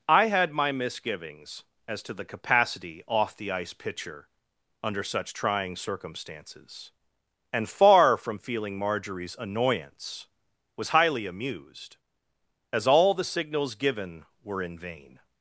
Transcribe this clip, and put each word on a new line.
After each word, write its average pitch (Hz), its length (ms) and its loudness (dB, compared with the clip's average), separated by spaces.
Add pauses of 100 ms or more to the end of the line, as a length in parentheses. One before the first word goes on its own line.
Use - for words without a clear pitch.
I 185 200 6
had 185 240 2
my 147 200 0
misgivings 98 920 -6 (240)
as 107 160 -8
to 113 100 -10
the 98 120 -8
capacity 92 800 0
off 107 300 0
the 98 140 -6
ice 92 220 -6
pitcher 82 540 -10 (540)
under 101 220 -4
such - 300 -6
trying 98 420 -2
circumstances, - 1160 -12 (600)
and 113 160 -2
far 175 480 8
from 107 220 -8
feeling 107 400 -6
Marjorie's 101 600 -4
annoyance, 107 880 -2 (500)
was 110 140 -6
highly 135 360 4
amused, 90 680 -10 (760)
as 113 140 0
all 170 280 6
the 175 100 -4
signals 151 500 -4
given 101 500 -4 (180)
were 98 200 -4
in 85 160 -8
vain. 73 420 -14 (200)